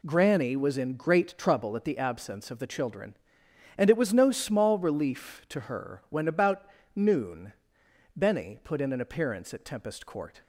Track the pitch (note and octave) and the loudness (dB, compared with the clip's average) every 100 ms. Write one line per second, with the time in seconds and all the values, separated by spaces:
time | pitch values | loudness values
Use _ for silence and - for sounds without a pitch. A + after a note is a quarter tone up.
0 | D#3 E3 G3 G3 B2 C3+ C#3+ C3+ B2+ B2+ | 0 2 4 4 0 0 -2 -2 -4 -4
1 | - F3 E3+ - F#3+ C3 G#2+ A2+ D#3+ C3 | 2 2 2 -2 0 2 0 -6 -6 -2
2 | C3 A#2 - G2+ - A#2 B2+ - B2+ G#2 | -2 -4 -10 -12 -12 -10 -10 -4 -6 -6
3 | G#2 - _ _ _ _ - - G3 A3+ | -16 -18 _ _ _ _ -18 2 6 6
4 | A3+ A#3+ C4+ A#3+ - G#3 G#3+ G#3 F3 D3 | 6 6 6 4 0 2 4 4 0 0
5 | D3 B2 - - _ D3+ A#2 A#2 F#2 F#2+ | -2 -4 -12 -20 _ -12 -8 -8 -8 -16
6 | _ D3+ D#3 D#3+ G3+ G3 - _ _ - | _ -2 -2 2 2 0 -8 _ _ 0
7 | G#3 F3 F#2+ E2 F#2 _ _ _ _ _ | 2 2 0 -10 -18 _ _ _ _ _
8 | _ - G3 E3+ F2 G#2+ - D3+ C3+ B2+ | _ 0 0 0 -6 -16 -8 -4 -2 -4
9 | A#2 E3 D3+ F#2+ - A#2+ - G#2+ A2 - | -6 -4 -4 -4 -10 -14 -12 -12 -10 -14
10 | - G#2 - - | -14 -12 -12 -16